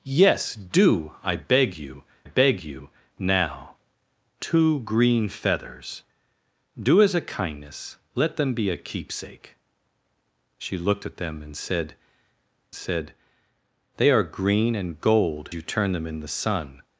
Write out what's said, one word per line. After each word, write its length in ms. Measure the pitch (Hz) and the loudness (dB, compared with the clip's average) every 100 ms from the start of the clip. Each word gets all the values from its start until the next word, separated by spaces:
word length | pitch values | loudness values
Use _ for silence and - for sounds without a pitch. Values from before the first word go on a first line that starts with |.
"Yes, 520 | 135 135 190 - - | -2 4 4 4 -4
do, 580 | 110 92 175 202 95 78 - | -10 0 4 6 4 -2 -8
I 140 | 95 | -4
beg 420 | 85 73 127 123 80 | -4 2 2 2 -2
you 280 | 69 69 _ _ | -12 -14 _ _
beg 420 | - - 135 98 | -4 2 4 2
you, 280 | 80 67 71 _ _ - | -6 -12 -14 _ _ -6
now. 600 | 95 95 80 - - - _ _ _ _ _ _ | 0 2 0 -4 -16 -20 _ _ _ _ _ _
Two 420 | - 165 160 147 | 0 2 2 0
green 460 | 107 110 120 117 104 | 0 2 4 2 0
feathers. 760 | - 101 85 64 - - - _ _ _ _ _ _ _ - | -2 0 0 -4 -14 -14 -16 _ _ _ _ _ _ _ -4
Do, 220 | 107 180 | 4 6
as 140 | 202 170 | 6 2
a 60 | |
kindness, 760 | - - 87 73 73 - - - _ | -4 -4 -4 -4 -12 -14 -16 -18 _
let 220 | - 160 135 | -2 -2 0
them 180 | 139 | -2
be 160 | 117 98 | 0 -2
a 60 | 85 | -4
keepsake." 800 | - 92 80 - - - - _ _ _ _ _ _ _ _ _ _ _ | -6 -8 -8 -10 -12 -16 -20 _ _ _ _ _ _ _ _ _ _ _
She 200 | - 92 | -6 -2
looked 260 | 90 101 | 0 0
at 140 | 82 - | -4 -8
them 240 | 85 78 | -8 -6
and 140 | 76 73 | -10 -12
said 400 | - 87 78 - _ _ _ _ _ _ _ | -4 -2 -2 -10 _ _ _ _ _ _ _
said: 400 | - - 85 73 _ _ _ _ _ _ _ _ - | -12 -4 -4 -4 _ _ _ _ _ _ _ _ 2
"They 140 | 123 | 4
are 120 | 123 | 4
green 520 | 85 - 98 104 117 | 2 0 2 2 2
and 260 | 110 92 78 | 0 -4 0
gold, 500 | 110 110 90 76 - | 4 4 4 -2 -8
you 80 | 82 | -10
turn 300 | - - 101 | -4 -2 0
them 160 | 90 80 | 0 -4
in 100 | 80 | -6
the 100 | 76 | -8
sun. 540 | - 110 98 71 65 _ | -4 -2 -2 -4 -14 _